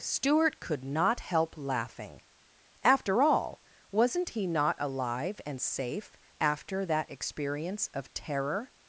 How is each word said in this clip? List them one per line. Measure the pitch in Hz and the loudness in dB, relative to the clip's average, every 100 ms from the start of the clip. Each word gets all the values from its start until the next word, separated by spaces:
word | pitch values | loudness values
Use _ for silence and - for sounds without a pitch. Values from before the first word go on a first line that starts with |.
Stuart | - - 277 302 320 - | -4 0 4 4 4 0
could | - 143 | -4 -4
not | 131 147 185 240 | -2 0 2 0
help | - 170 165 | 0 2 2
laughing. | - 139 127 117 - 101 71 _ _ _ _ _ _ | -2 -2 -2 -2 -8 -12 -14 _ _ _ _ _ _
After | 220 269 - 196 | 4 4 4 2
all, | 302 185 67 - _ - _ | 4 4 0 -8 _ -20 _
wasn't | 202 247 349 349 | 2 2 2 -2
he | 226 185 | -2 0
not | 165 147 - | 2 2 2
alive | 143 135 123 120 156 208 - | -2 0 -2 -2 -4 -6 -8
and | 131 | -6
safe | - - 123 165 - - - _ | -4 -4 -4 -4 -8 -20 -20 _
after | 156 147 - 190 185 | 0 0 -4 -4 0
that | 156 - | 0 -2
experience | 135 - - 143 143 165 208 - | -8 -8 -4 -4 -2 -4 -4 -6
of | 139 135 | -6 -10
terror | - - 139 139 180 254 _ | -12 -4 -2 -2 -4 -6 _